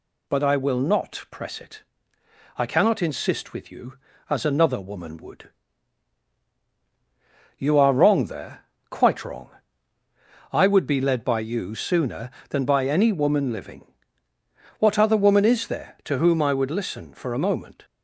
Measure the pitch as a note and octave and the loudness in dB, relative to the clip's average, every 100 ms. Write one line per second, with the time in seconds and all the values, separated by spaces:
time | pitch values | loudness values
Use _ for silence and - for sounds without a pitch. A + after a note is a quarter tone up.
0 | _ _ _ C#3 C#3 C#3+ C3+ B2+ D3 G3 | _ _ _ 0 2 2 0 -2 0 0
1 | - - - - - - - - _ _ | -2 -14 -16 -12 -12 -12 -16 -20 _ _
2 | _ _ _ _ _ - A#2+ D#3+ G#3+ A3 | _ _ _ _ _ -6 0 2 2 2
3 | E3 C3+ - D#3 - G#2 - F2+ B2 - | -2 -2 -2 -4 -6 -12 -12 -14 -14 -18
4 | _ _ _ C3+ D#3 C#3+ D#3+ A#2 F#2+ G2 | _ _ _ -2 0 2 2 0 -6 -10
5 | E2 D#2+ D2+ D2 - _ _ _ _ _ | -10 -12 -14 -18 -20 _ _ _ _ _
6 | _ _ _ _ _ _ _ _ _ _ | _ _ _ _ _ _ _ _ _ _
7 | _ _ _ _ _ _ C#3 D3 C#3 B2+ | _ _ _ _ _ _ 2 4 4 6
8 | F#3+ F3+ F#2+ D2 F2+ C#3 _ _ _ - | 4 4 0 -6 -12 -16 _ _ _ 2
9 | A#3 - G2 B1+ C2 - _ _ _ _ | 2 2 -10 -12 -14 -20 _ _ _ _
10 | _ _ _ - - C3+ G3 G3 C#3 C#3 | _ _ _ -20 -4 2 4 4 2 0
11 | C3+ B2+ A#2+ A2+ A2+ A#2 F#2 A2 - F3 | 0 0 0 -2 -2 -4 -4 -8 -2 0
12 | C3 E2 B2 - - C#3+ C3 C#3 C3 D#3+ | 0 -4 -12 -14 -6 -4 0 0 2 2
13 | A3+ F3 D3 D3 C3+ A2 - - - _ | 2 2 0 0 -2 -4 -8 -18 -20 _
14 | _ _ _ _ _ _ - _ G#3+ G3+ | _ _ _ _ _ _ -20 _ 2 4
15 | G#3 G#3+ G3+ G3+ G#3 B3 - F2+ - - | 2 4 4 6 4 2 -2 -8 -8 -18
16 | - C3+ E3+ E3 C#3+ C#3 C3+ F3 - A2 | -4 2 2 2 2 0 0 -2 -6 -10
17 | D#2 - B2+ A#2+ F3+ C#3+ - - - _ | -14 -10 -6 -2 0 -2 -6 -20 -20 _